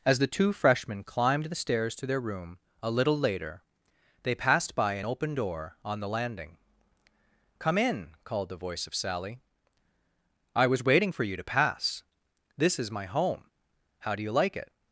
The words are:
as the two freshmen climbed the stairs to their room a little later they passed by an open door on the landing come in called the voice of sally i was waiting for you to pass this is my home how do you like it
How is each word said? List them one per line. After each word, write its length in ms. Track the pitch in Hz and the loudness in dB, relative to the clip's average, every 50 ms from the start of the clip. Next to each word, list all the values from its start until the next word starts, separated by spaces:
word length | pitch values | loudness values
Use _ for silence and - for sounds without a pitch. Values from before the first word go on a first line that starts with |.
| _ | _
as 140 | 135 135 | 4 4
the 100 | 123 139 | 4 2
two 240 | 135 - - 196 202 | 0 2 2 2 2
freshmen 520 | 202 - - 139 127 - - - 107 101 98 | 2 6 6 6 6 6 0 -8 -8 -8 -8
climbed 420 | - - 123 120 127 139 147 156 | -6 -2 2 2 2 2 2 -2
the 100 | 156 175 | -4 -6
stairs 380 | - - - 123 113 113 113 - | -6 -2 0 0 0 0 -2 -4
to 120 | - - | -6 -4
their 140 | 131 135 135 | -4 -4 -2
room 360 | 123 110 101 92 87 85 87 - _ _ _ _ | -2 -4 -6 -6 -8 -10 -14 -16 _ _ _ _
a 80 | - 113 | -4 -2
little 280 | 117 120 131 151 151 | 0 2 4 4 2
later 440 | 147 139 117 98 87 82 78 82 85 _ _ _ _ _ _ _ _ _ _ _ _ - | 2 2 0 0 0 -4 -8 -10 -12 _ _ _ _ _ _ _ _ _ _ _ _ -2
they 100 | 131 120 | -2 -2
passed 400 | - - 131 139 170 - - - | 2 4 4 4 4 2 -2 0
by 200 | - 110 101 101 | 0 2 2 0
an 140 | 101 92 | -2 -4
open 300 | 110 - - 156 151 147 | -4 -4 -4 -4 -4 -2
door 420 | 135 110 92 85 80 78 78 - _ - | -2 -2 -2 -4 -6 -8 -10 -14 _ -6
on 160 | 104 104 104 | -6 -4 -4
the 80 | 101 | -4
landing 500 | 101 107 113 120 120 113 90 78 80 85 _ _ _ _ _ _ _ _ _ _ _ _ _ _ _ _ _ _ _ _ | -4 -2 -2 -4 -4 -6 -10 -12 -14 -16 _ _ _ _ _ _ _ _ _ _ _ _ _ _ _ _ _ _ _ _
come 220 | _ - 160 170 202 | _ 0 2 2 4
in 340 | 233 262 196 110 82 76 - _ _ | 2 2 0 -2 -6 -10 -16 _ _
called 240 | - 117 104 98 | -4 -2 -2 -2
the 160 | 87 95 82 87 | -4 -6 -6 -6
voice 220 | 90 87 85 - | -6 -4 -6 -8
of 80 | - - | -6 -6
sally 460 | - - 98 92 87 92 101 117 127 _ _ _ _ _ _ _ _ _ _ _ _ _ _ _ _ _ _ _ _ _ _ _ | -6 -4 -2 -4 -4 -4 -6 -10 -12 _ _ _ _ _ _ _ _ _ _ _ _ _ _ _ _ _ _ _ _ _ _ _
i 140 | 117 127 | 2 4
was 180 | 127 131 123 117 | 4 4 2 4
waiting 260 | 131 131 170 214 190 | 4 4 4 4 2
for 120 | - - 120 | -2 -4 -4
you 120 | 101 95 | -4 -4
to 60 | 87 | -8
pass 640 | - - - 131 151 123 - - - - - - _ _ _ _ _ _ _ _ _ _ _ | -8 -2 2 2 2 2 0 -4 -4 -6 -6 -6 _ _ _ _ _ _ _ _ _ _ _
this 220 | - 147 180 - | 0 0 0 0
is 140 | - 123 101 | -2 -6 -6
my 140 | 110 101 98 | -6 -8 -8
home 440 | 92 101 143 180 180 110 - - _ _ _ _ _ _ _ _ _ _ _ | -4 -2 0 0 0 -2 -6 -10 _ _ _ _ _ _ _ _ _ _ _
how 120 | - 110 101 | -4 -4 -2
do 80 | 101 | -2
you 80 | 107 107 | -2 0
like 260 | 110 139 180 196 - | 2 2 2 2 -2
it 160 | - - - _ _ _ _ | -8 -12 -12 _ _ _ _